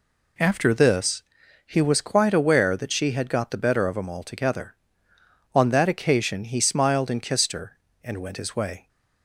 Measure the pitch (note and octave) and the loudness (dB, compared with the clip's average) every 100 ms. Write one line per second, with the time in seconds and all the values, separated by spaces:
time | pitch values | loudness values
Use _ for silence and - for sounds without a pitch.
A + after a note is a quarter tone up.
0 | _ _ _ - E3 - A#2+ A2+ C#3 F2+ | _ _ _ 0 0 2 2 6 4 4
1 | - - _ _ _ _ _ E3+ D3 D3 | -2 -8 _ _ _ _ _ 0 2 0
2 | - G#3 G#3+ F#3 D3 D3 F#2+ F#2 C3+ - | 0 2 2 2 4 4 2 -2 -4 -4
3 | D3 C3 B2+ B2 A#2 G#2+ A#2 B2 F#2+ G2+ | -2 -2 -2 -4 -4 -4 0 0 0 -2
4 | F#2 F2 - G#2 C3 A#2 - _ _ _ | -8 -10 -12 -4 -4 -4 -10 _ _ _
5 | _ _ _ _ _ C3+ B2 C3 F3 F3 | _ _ _ _ _ 2 4 4 2 -2
6 | - B2 - F#2+ A2+ B2 - D3 C3+ C#3 | 0 0 0 -6 -6 -2 -2 0 0 0
7 | B2+ A#2+ - B2+ - - - _ _ _ | -2 -6 -4 -2 -2 -4 -12 _ _ _
8 | - G2 F#2 F2+ F#2+ - G2 F2+ _ _ | -12 -10 -8 -10 -8 -6 -6 -8 _ _
9 | _ _ | _ _